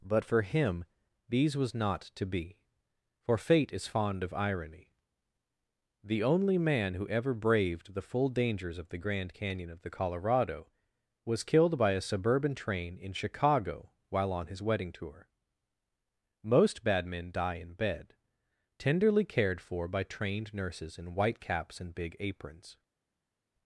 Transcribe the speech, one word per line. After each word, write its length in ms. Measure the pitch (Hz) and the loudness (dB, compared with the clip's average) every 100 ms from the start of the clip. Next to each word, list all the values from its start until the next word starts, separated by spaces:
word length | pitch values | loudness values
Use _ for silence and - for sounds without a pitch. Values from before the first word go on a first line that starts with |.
But 240 | 95 110 | 2 0
for 160 | - 113 | 4 2
him 440 | 98 156 131 87 85 _ _ _ _ | 2 2 2 0 -8 _ _ _ _
these 260 | 120 151 | 2 2
was 180 | 143 127 | 2 -2
not 280 | 117 107 90 | 0 0 0
to 240 | - - | -6 -6
be, 400 | 98 92 85 - _ _ _ _ _ _ | -2 -2 -4 -14 _ _ _ _ _ _
for 160 | - 117 | 0 0
Fate 340 | - 165 131 | 4 4 4
is 160 | 95 - | -4 -4
fond 360 | 113 104 95 | 0 0 -2
of 100 | 90 | -4
irony. 580 | 85 101 95 76 80 _ _ _ _ _ _ _ _ _ _ _ _ | -2 -2 -2 -6 -14 _ _ _ _ _ _ _ _ _ _ _ _
The 200 | 101 110 | -2 0
only 340 | 117 175 196 185 | 2 2 2 2
man 380 | 160 139 98 | 2 2 0
who 120 | 92 101 | -2 -2
ever 260 | 113 131 | -2 -2
braved 600 | 117 110 113 92 85 - | 0 4 4 4 -2 -6
the 80 | 95 | -10
full 260 | - 123 135 | -4 0 0
dangers 500 | 123 120 101 90 85 | 2 0 0 -4 -8
of 120 | 82 | -8
the 80 | 90 | -6
Grand 360 | 101 98 90 | -4 -4 -4
Canyon 360 | - 101 95 85 | -6 -6 -6 -8
of 120 | 82 | -10
the 100 | - | -12
Colorado 760 | - 92 87 101 127 101 76 - _ _ _ _ _ | -4 -2 -2 2 2 2 -4 -12 _ _ _ _ _
was 220 | - 113 | -4 -4
killed 320 | - 156 170 151 | 4 6 6 4
by 140 | 104 | 4
a 100 | 95 | 4
suburban 540 | - 101 104 135 147 | 0 0 2 2 0
train 420 | 135 - 92 85 90 | -2 -4 -4 -4 -8
in 160 | 95 | -10
Chicago 760 | 92 104 - 147 143 90 73 - _ _ | -6 -6 2 4 4 0 -8 -14 _ _
while 240 | 98 95 | -2 0
on 140 | 90 82 | -2 -6
his 160 | 95 | -6
wedding 280 | 104 110 90 | -2 -2 -2
tour. 380 | - 80 85 - _ _ _ _ _ _ _ _ _ _ _ | -8 -12 -12 -20 _ _ _ _ _ _ _ _ _ _ _
Most 400 | 107 127 208 - | 4 6 6 2
bad 220 | 110 95 | 0 0
men 260 | 87 87 87 | 0 -6 -4
die 240 | 90 90 | -2 -2
in 200 | 85 85 | -4 -10
bed, 400 | 85 110 82 87 _ _ _ _ _ _ _ | -2 -2 -2 -10 _ _ _ _ _ _ _
tenderly 440 | 135 170 214 208 | 0 4 4 4
cared 380 | 208 - 101 90 | 2 2 2 0
for 260 | - 87 87 | -4 -6 -2
by 160 | 98 | -4
trained 500 | 95 - 101 101 107 | -4 -4 -4 -4 -6
nurses 440 | 101 92 - 80 - | -6 -6 -8 -12 -10
in 180 | 87 | -6
white 240 | 87 107 - | 0 0 0
caps 400 | - 85 - - | -4 -4 -4 -10
and 160 | 90 | -10
big 220 | 82 85 - | -6 -8 -4
aprons. 580 | 101 98 73 80 - - _ _ _ _ _ _ _ _ | -6 -6 -12 -14 -20 -20 _ _ _ _ _ _ _ _